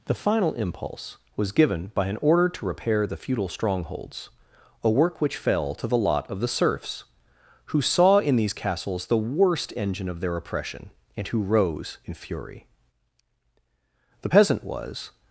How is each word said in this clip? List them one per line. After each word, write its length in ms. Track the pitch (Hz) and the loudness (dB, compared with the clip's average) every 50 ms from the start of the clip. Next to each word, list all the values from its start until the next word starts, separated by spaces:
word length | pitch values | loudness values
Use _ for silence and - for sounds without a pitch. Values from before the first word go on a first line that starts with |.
| _ | _
The 100 | - 127 | -2 -4
final 380 | - - 202 220 226 196 160 - | 0 2 2 2 4 2 0 0
impulse 640 | - 107 90 87 - - - - - - - - _ _ _ _ | 0 -2 -2 -2 -4 -8 -8 -8 -10 -14 -16 -16 _ _ _ _
was 160 | - 104 101 | -2 -2 2
given 400 | - 156 156 127 92 82 87 104 - | 4 4 4 4 4 -2 -4 -4 -2
by 140 | 101 92 | 0 0
an 100 | 95 104 | 0 -2
order 320 | - - 151 165 175 175 175 | 0 2 4 4 4 2 0
to 160 | 175 - 117 | -2 -4 -4
repair 420 | 92 82 - - 117 110 107 107 | -4 -4 -2 0 0 2 2 0
the 100 | 101 - | -2 -4
feudal 320 | - - - 127 117 98 92 | -8 -4 -4 -2 -2 -2 -4
strongholds, 800 | - - - 104 95 92 82 69 80 - - - - - - - - _ - _ _ - - - _ _ - | -4 -2 0 0 0 0 -2 -4 -8 -10 -10 -10 -12 -16 -16 -16 -20 _ -20 _ _ -20 -20 -20 _ _ 0
a 60 | 113 | 2
work 320 | 107 123 160 175 - - | 4 4 2 2 2 0
which 160 | 151 143 - | -2 -2 -2
fell 380 | - - 127 101 85 76 71 73 | -2 0 2 2 2 0 -2 -4
to 120 | - - | -4 -2
the 100 | 117 123 | 0 0
lot 320 | 120 107 87 76 73 - - | 2 4 2 2 2 0 -4
of 100 | 98 95 | -4 -4
the 80 | 110 | -4
serfs, 560 | 123 - - 180 147 85 - - - - - - _ _ _ _ _ _ _ _ - - _ _ | -4 0 0 0 0 0 -2 -8 -12 -12 -12 -14 _ _ _ _ _ _ _ _ -20 -20 _ _
who 160 | - - 151 | -2 -2 0
saw 360 | 135 - - - 175 190 196 | 0 2 4 6 6 6 6
in 180 | 202 - 147 131 | 6 4 4 2
these 180 | 117 110 101 - | 2 2 0 -2
castles 520 | - - 101 90 - - 101 92 90 - | -2 -2 -4 -4 -2 -4 -4 -4 -4 0
the 120 | - 120 | 0 0
worst 540 | 110 107 113 139 165 196 185 170 - - - - | 0 0 -2 0 2 2 2 2 -2 -4 -8 -6
engine 340 | 123 104 98 92 95 95 90 | -4 -2 -2 -2 -2 -4 -6
of 100 | 87 82 | -4 -2
their 160 | 92 90 85 | -2 -2 -2
oppression 540 | 85 - - - 80 76 - - - - - - _ _ _ _ | -4 -4 -4 -6 -4 -4 -6 -10 -12 -14 -16 -20 _ _ _ _
and 120 | - 98 | -8 -6
who 140 | - - 113 | -2 -2 -2
rose 580 | 101 95 110 110 98 87 78 - 82 - - - _ | 0 2 4 4 4 2 0 -4 -8 -12 -14 -14 _
in 80 | - 87 | -12 -12
fury. 500 | - - - 90 76 57 52 52 52 - _ _ _ _ _ _ _ _ _ _ _ _ _ _ _ _ _ _ _ _ _ _ _ _ _ _ _ _ _ _ _ | -12 -8 -8 -8 -8 -8 -12 -14 -18 -20 _ _ _ _ _ _ _ _ _ _ _ _ _ _ _ _ _ _ _ _ _ _ _ _ _ _ _ _ _ _ _
The 80 | - | -4
peasant 360 | 101 110 196 208 - 120 - - | 6 6 6 6 6 4 -2 -2
was 480 | 92 65 60 58 64 - - - - _ _ _ _ | -6 -6 -6 -6 -8 -10 -12 -12 -14 _ _ _ _